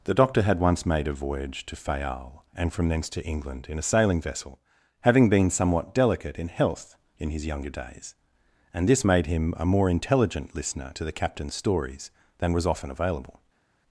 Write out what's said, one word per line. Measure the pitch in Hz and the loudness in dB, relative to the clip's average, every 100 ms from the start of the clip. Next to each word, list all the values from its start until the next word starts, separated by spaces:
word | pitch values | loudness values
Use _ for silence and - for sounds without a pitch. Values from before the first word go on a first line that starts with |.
The | - | 0
doctor | 95 131 123 | 4 4 4
had | 104 87 | 2 4
once | 87 87 | 4 2
made | 87 78 73 | 2 0 0
a | |
voyage | 69 69 69 69 65 - | -4 -6 -6 -6 -10 -14
to | |
Fayal | - - 69 69 64 64 67 _ | -10 -6 -4 -4 -8 -12 -20 _
and | - 85 | -4 -4
from | - 82 | 0 0
thence | 80 - | 0 -4
to | - | -8
England | 82 78 69 67 67 | -6 -6 -8 -12 -8
in | 78 | -6
a | |
sailing | - 110 107 85 | 0 2 4 2
vessel, | 76 - 69 65 _ _ _ _ | -2 -10 -12 -18 _ _ _ _
having | 123 123 113 | 4 6 6
been | 101 92 | 6 4
somewhat | - 90 85 - | 2 2 2 0
delicate | 127 127 85 73 71 | 0 2 0 -6 -8
in | 85 | -10
health | - 120 - - _ _ _ | 0 0 -2 -14 _ _ _
in | 78 | -6
his | 78 | -4
younger | 78 73 69 | -6 -6 -8
days, | 71 64 - - _ _ _ _ _ _ | -10 -12 -16 -20 _ _ _ _ _ _
and | 85 90 | -2 2
this | - | 4
made | 101 90 | 6 4
him | 80 82 80 85 | 4 0 0 0
a | |
more | 85 98 95 | 2 2 4
intelligent | 87 - 135 101 82 - | 0 2 2 2 -2 -8
listener | 80 - 73 67 | -10 -8 -10 -12
to | - | -8
the | 80 | -8
captain's | - 92 - 73 | -4 -6 -6 -10
stories | - 110 90 65 69 - _ _ _ | -4 -2 0 -2 -10 -18 _ _ _
than | 87 | 0
was | 85 85 | 0 0
often | 78 71 | -2 -6
available. | 67 87 76 65 - _ _ _ _ _ | -4 -4 -4 -8 -20 _ _ _ _ _